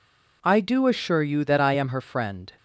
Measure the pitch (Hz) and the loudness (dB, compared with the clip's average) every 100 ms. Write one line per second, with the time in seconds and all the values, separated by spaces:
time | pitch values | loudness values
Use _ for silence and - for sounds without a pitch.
0 | _ _ _ _ 175 208 190 254 262 - | _ _ _ _ 0 2 2 2 2 0
1 | - 165 147 147 143 147 139 139 135 131 | 0 0 0 -2 0 2 2 0 -2 -6
2 | - 131 107 95 92 _ | -6 -6 -6 -10 -16 _